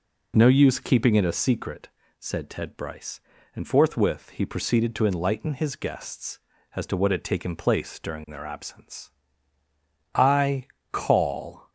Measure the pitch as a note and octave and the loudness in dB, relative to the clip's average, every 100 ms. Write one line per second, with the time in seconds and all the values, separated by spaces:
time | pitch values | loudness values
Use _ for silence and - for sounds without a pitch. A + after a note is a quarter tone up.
0 | _ _ _ G#2+ A#2+ C3+ C#3 - - A#2+ | _ _ _ 4 6 8 6 4 2 2
1 | A#2 G#2+ F2+ - - A#2+ - D2+ - _ | 4 4 2 0 -2 -2 -4 -12 -16 _
2 | _ _ - E2 D2+ - E2 - D2 D#2 | _ _ -8 -6 -6 -8 -8 -8 -10 -10
3 | - - _ _ _ - E2+ C3+ D3+ - | -16 -16 _ _ _ -12 0 2 2 2
4 | G2 D#2 - - G2 - - A#2 A2+ - | 0 0 -12 -6 -4 -4 0 0 0 0
5 | G#2+ F2+ F2+ G#2+ D#3 C#3 D3+ - E2+ D2 | 0 0 -2 -2 -4 -4 -6 -4 -8 -8
6 | - - - - _ _ _ - F2 F#2 | -14 -14 -14 -16 _ _ _ -10 -4 0
7 | G2 F#2 - F#2 F2+ E2+ - G2 - - | 0 0 -2 -4 -4 -2 0 0 -4 -10
8 | - D#2 D2+ D2 D2+ D2 - - _ - | -10 -10 -10 -10 -10 -10 -14 -18 _ -20
9 | - _ _ _ _ _ _ _ _ _ | -20 _ _ _ _ _ _ _ _ _
10 | _ - C3 C#3+ C#3 C3+ - _ _ - | _ 2 4 4 0 -2 -8 _ _ -8
11 | - A2 D#2 - E2 - _ | 2 2 2 -4 -10 -16 _